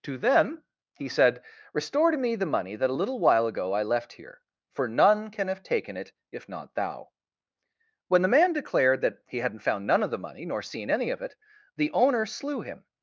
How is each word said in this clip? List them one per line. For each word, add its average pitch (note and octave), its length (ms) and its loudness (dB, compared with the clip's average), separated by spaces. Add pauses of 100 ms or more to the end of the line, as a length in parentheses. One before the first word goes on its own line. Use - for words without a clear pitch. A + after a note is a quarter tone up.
To C3+ 140 -8
them A3+ 480 2 (320)
he C#3 100 -6
said: B2 360 4 (300)
"Restore D#4 380 2
to D#4 60 -2
me A#3+ 180 0
the F#3+ 100 0
money G#2 300 -2
that B2+ 140 0
a C3 40 0
little G#3 280 -2
while A#2 280 4
ago F#2+ 260 -2
I G#2+ 100 0
left A#2 300 -2
here, - 280 -18 (280)
for C3 180 -4
none G3+ 440 2
can G3 160 -4
have F3+ 160 -6
taken G#2 340 -4
it F#2+ 160 -8 (180)
if - 160 -12
not D#2+ 280 -12
thou." E2+ 340 -4 (1000)
When F3+ 140 2
the F#3 60 2
man D#4 260 4
declared C3 480 0
that B2 180 -2 (100)
he B2+ 80 -6
hadn't A2+ 220 -4
found G2+ 260 -2
none F3 180 2
of E3 80 -4
the A2+ 60 -4
money F2 280 -10
nor B2 160 -4
seen G#2+ 280 -10
any G#3+ 200 -2
of F#2 120 -6
it, - 140 -8 (400)
the D3+ 160 -2
owner A#3 340 0
slew C#4 360 -8
him. A#2+ 240 -12 (180)